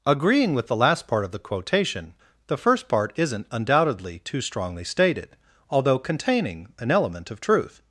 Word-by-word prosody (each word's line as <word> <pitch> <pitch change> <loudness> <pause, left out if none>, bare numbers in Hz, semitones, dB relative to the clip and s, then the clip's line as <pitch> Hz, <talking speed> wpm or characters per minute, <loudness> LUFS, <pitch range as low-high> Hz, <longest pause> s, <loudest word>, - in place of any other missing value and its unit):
Agreeing 170 - +4
with 120 - -1
the - - -1
last 130 +9 +3
part 110 -3 0
of 95 - -7
the 105 - -8
quotation, 95 - -2 0.3
the - - -2
first 245 +1 +2
part 105 0 0
isn't 125 -11 -1
undoubtedly 115 - +1
too 135 - -6
strongly 90 -6 -6
stated, 180 - 0 0.3
although 135 -2 +3
containing 155 - -2
an - - -5
element 85 0 +1
of - - -12
truth. - - +1
130 Hz, 165 wpm, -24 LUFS, -, 0.3 s, Agreeing